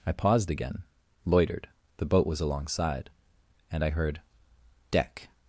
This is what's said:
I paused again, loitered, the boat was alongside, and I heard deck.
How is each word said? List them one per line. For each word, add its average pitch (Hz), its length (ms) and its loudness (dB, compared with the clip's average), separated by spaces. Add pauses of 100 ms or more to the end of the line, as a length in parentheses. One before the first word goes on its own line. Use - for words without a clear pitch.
I 82 60 0
paused 104 380 2
again, 65 340 -6 (420)
loitered, 87 420 2 (300)
the - 80 -4
boat 92 200 4
was 78 140 -4
alongside, 73 720 -4 (600)
and 78 140 -2
I 78 60 2
heard 76 320 -2 (720)
deck. - 380 -2 (200)